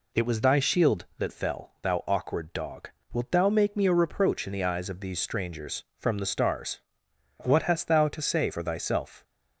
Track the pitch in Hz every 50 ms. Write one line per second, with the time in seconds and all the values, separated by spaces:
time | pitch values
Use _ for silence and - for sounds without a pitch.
0 | _ _ _ 117 117 120 117 110 120 131 139 143 135 - - 180 170 139 107 85
1 | - - _ - 101 - - - 98 85 67 - - - _ _ - 95 90 87
2 | - - 98 92 - - - 87 80 82 _ 85 78 73 67 - - - _ _
3 | _ _ - 120 123 _ - 175 185 202 214 214 208 202 - 202 196 185 175 175
4 | 175 - - - 196 165 - - - - 101 98 92 90 87 90 90 98 92 92
5 | 98 95 92 - - - - 107 92 90 82 78 76 71 - - - _ _ _
6 | - 123 104 101 101 - - - 123 101 76 - - - - - _ _ _ _
7 | _ _ _ _ _ _ _ - - 123 135 160 - - 170 - - - 165 156
8 | 156 151 - - 143 - - 160 135 85 - - 82 85 82 80 - - 117 85
9 | 67 - - - _ _ _ _ _ _ _ _